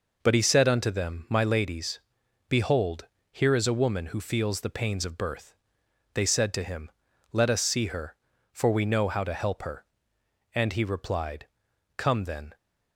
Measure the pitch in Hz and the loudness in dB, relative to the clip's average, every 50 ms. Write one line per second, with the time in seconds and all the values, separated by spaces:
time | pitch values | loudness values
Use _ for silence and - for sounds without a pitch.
0 | _ _ _ _ _ 120 113 117 107 - - 139 135 127 123 120 - 113 92 95 | _ _ _ _ _ 4 4 6 4 6 6 6 6 6 2 2 0 0 -2 0
1 | 87 82 85 82 82 _ 110 110 113 110 113 110 104 87 85 82 - - - - | -2 -2 -4 -8 -4 _ 2 2 4 4 2 2 2 0 -4 -6 -6 -8 -10 -10
2 | _ _ _ _ _ _ _ _ _ _ 135 123 104 - 147 127 101 87 82 82 | _ _ _ _ _ _ _ _ _ _ 0 2 2 2 2 2 2 -2 -4 -8
3 | - _ _ _ _ _ _ - 139 135 135 123 110 123 120 117 135 123 104 90 | -14 _ _ _ _ _ _ 0 2 2 4 2 2 0 2 2 0 0 0 -2
4 | 82 80 - 107 - - - 117 110 104 101 - - 107 - - 117 110 101 95 | -4 -4 -6 -8 -6 -2 -2 0 0 0 -2 -4 -6 -8 -6 -4 -2 -2 -2 -2
5 | 90 87 82 - 101 82 71 - - - _ _ _ _ _ _ _ _ _ _ | -4 -6 -6 -6 -6 -6 -6 -8 -14 -20 _ _ _ _ _ _ _ _ _ _
6 | _ _ _ 104 101 - - - 113 104 - 98 87 90 90 78 78 78 _ _ | _ _ _ -2 0 2 2 2 0 0 0 -6 -6 -6 -8 -10 -10 -14 _ _
7 | _ _ _ _ _ _ - 110 117 120 113 107 - - - 127 113 95 - 87 | _ _ _ _ _ _ 2 2 4 4 2 0 0 -2 0 -2 -2 -2 -4 -6
8 | 78 - - _ _ _ _ _ _ _ _ - - 120 107 110 107 104 113 110 | -8 -10 -14 _ _ _ _ _ _ _ _ 2 2 4 4 4 2 2 2 2
9 | 104 95 - 104 98 90 82 - - 104 95 _ - 85 73 - _ _ _ _ | 2 0 0 -2 -2 -2 -4 -2 -2 -4 -4 _ -8 -10 -10 -10 _ _ _ _
10 | _ _ _ _ _ _ _ _ _ _ _ 120 113 110 - 113 110 98 98 90 | _ _ _ _ _ _ _ _ _ _ _ -2 -2 0 0 -2 -2 -2 -2 -6
11 | - - 101 85 80 76 73 76 - _ _ _ _ _ _ _ _ _ _ - | -4 -4 -4 -4 -4 -6 -8 -12 -16 _ _ _ _ _ _ _ _ _ _ -2
12 | - 143 127 110 95 85 80 73 76 76 - _ _ _ _ _ _ _ _ | 0 0 0 0 -2 -4 -8 -8 -10 -16 -20 _ _ _ _ _ _ _ _